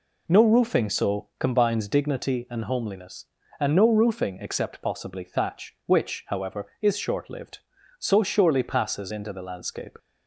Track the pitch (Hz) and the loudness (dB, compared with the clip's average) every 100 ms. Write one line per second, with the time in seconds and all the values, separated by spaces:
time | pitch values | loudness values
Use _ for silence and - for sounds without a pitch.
0 | _ _ - 185 226 233 233 135 107 - | _ _ 4 6 6 4 4 0 0 0
1 | 104 104 - _ 135 123 117 113 104 143 | 0 0 -6 _ 0 2 2 2 0 0
2 | 139 135 - 127 120 117 104 127 113 95 | 0 -4 -2 -4 -4 -8 -4 -4 -4 -8
3 | 92 - - _ _ - 143 160 226 214 | -14 -18 -20 _ _ -4 0 4 4 4
4 | 233 220 104 92 101 - 110 - 107 98 | 2 2 -4 -4 -8 -4 -6 -6 -6 -6
5 | 98 95 90 - 107 - - _ - 175 | -8 -10 -6 -4 -4 -6 -18 _ 0 0
6 | - - - 98 95 104 - _ 208 190 | 2 -10 -6 -4 -4 -6 -10 _ 0 0
7 | - 95 - 95 95 - _ _ _ _ | -4 -4 -6 -12 -12 -18 _ _ _ _
8 | - 202 214 - 180 135 123 131 107 - | 2 2 2 4 4 4 0 -2 -4 -6
9 | 95 107 104 92 92 90 - - - - | -6 -8 -8 -8 -10 -10 -10 -10 -12 -16
10 | _ _ | _ _